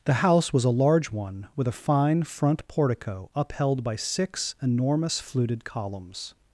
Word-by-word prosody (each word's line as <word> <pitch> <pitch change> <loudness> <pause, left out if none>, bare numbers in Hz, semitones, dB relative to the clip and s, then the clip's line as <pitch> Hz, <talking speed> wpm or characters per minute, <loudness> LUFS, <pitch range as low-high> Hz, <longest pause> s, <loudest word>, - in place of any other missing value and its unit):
The 145 - +4
house 170 -4 +5
was 130 -3 +4
a 125 - +5
large 140 +2 +4
one, 100 -1 -8
with 135 -2 -1
a - - 0
fine 150 - +2
front 150 +1 -1
portico 115 -10 -2
upheld 140 -3 -1
by 120 -3 -3
six 185 - -2
enormous 135 +6 +1
fluted 120 -2 -3
columns. 100 -4 -9
130 Hz, 155 wpm, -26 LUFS, 115-150 Hz, -, house